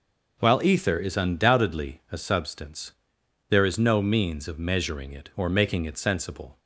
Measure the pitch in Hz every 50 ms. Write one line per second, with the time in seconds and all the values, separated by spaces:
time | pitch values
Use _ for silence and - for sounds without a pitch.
0 | _ _ _ _ _ _ _ _ - 113 123 135 139 185 196 - - - 85 85
1 | 92 95 - 101 92 92 87 80 107 117 127 127 113 90 76 80 73 69 69 -
2 | _ _ - 82 - - 104 90 80 - - - 80 76 76 - - - _ _
3 | _ _ _ _ _ _ _ _ _ _ 104 101 98 95 87 107 113 117 110 104
4 | 98 101 110 113 101 87 80 76 73 90 80 76 82 87 92 92 82 - 78 71
5 | 69 69 69 69 - - _ - 92 87 90 104 104 101 - 90 82 78 73 -
6 | - 107 98 87 - - 76 - 71 65 - _ _